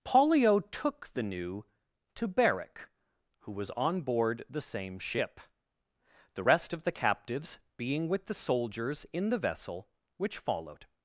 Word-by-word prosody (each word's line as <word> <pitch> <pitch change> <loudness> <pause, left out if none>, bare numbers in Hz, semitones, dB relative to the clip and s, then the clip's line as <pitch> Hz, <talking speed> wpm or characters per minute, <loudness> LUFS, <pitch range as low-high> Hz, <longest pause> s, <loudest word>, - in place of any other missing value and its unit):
Pollio 260 -6 +7
took 290 +8 -4
the 125 - -2
new 95 +1 -6 0.5
to 230 - -2
Beric, 225 +4 +2 0.5
who - - -12
was 100 -1 -5
on 175 +4 0
board 115 -4 +1
the 150 - -4
same 95 -7 -7
ship, - - -2 0.9
the - - -6
rest 170 +1 +5
of 170 -1 -6
the 175 - +1
captives 140 0 -1 0.2
being 145 +7 -1
with 195 +1 0
the 215 - -4
soldiers 120 - -2
in 185 +6 0
the 245 - +3
vessel - - -4 0.3
which - - -3
followed. - - -5
155 Hz, 145 wpm, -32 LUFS, -, 0.9 s, Pollio